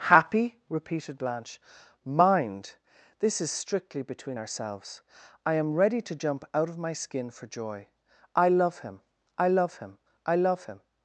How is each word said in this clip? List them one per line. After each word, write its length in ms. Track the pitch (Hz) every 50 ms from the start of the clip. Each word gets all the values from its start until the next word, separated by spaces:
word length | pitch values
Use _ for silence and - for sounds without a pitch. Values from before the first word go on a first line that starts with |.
| -
"Happy?" 540 | - 180 165 - - - 220 233 240 _ _ _
repeated 500 | _ 165 156 _ - 170 160 - - 143
Blanche 440 | 127 127 123 120 120 113 - - - _ - - - - _ _ _ _
"Mind! 720 | 135 139 156 175 190 196 175 131 104 98 98 92 - - _ _ _ _ _ _ _ _ _
this 200 | - 220 - -
is 120 | 175 151
strictly 500 | - - - - 202 - - _ - 143
between 380 | 123 - 131 - - 139 131
ourselves. 640 | 113 110 110 - - 113 107 101 98 - - - - _ _ _ - - - - _ _
I 100 | 160 160
am 200 | 156 156 156 151
ready 260 | 165 190 214 233 240
to 120 | 214 - 165
jump 300 | 147 - 151 143 139 - _ -
out 140 | 151 160 165
of 100 | 170 170
my 140 | 170 165
skin 380 | 160 - - - - 131 123 120
for 160 | - - -
joy. 420 | 113 - 120 113 110 104 101 101 _ _ _ _ _ _ _ _ _ _
I 120 | 170 180
love 320 | 180 180 180 180 175 170 -
him! 220 | - 110 98 101 _ _ _ _ _ _ _
I 100 | - 180
love 300 | 185 185 185 180 165 -
him! 200 | - 110 98 98 _ _ _ _ _ _
I 100 | - 170
love 300 | 175 180 185 185 180 -
him!" 180 | - 101 98 _ _ _ _